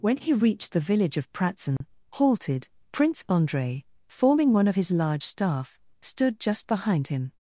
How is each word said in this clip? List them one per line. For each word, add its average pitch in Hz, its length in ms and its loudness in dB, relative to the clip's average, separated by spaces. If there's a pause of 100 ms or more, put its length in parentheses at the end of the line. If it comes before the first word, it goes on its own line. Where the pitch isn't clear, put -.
When 220 160 0
he 311 160 -2
reached 220 400 0
the 175 60 2
village 190 360 0
of 147 160 -4
Pratzen, - 540 -4 (280)
halted. 214 540 0 (240)
Prince 311 380 0
Andrei, 143 540 0 (240)
forming 277 480 2
one 202 120 4
of 190 120 2
his 185 160 0
large 156 320 0
staff, - 580 -4 (220)
stood 254 360 -2
just - 300 -2
behind 190 400 0
him. 131 240 -4 (180)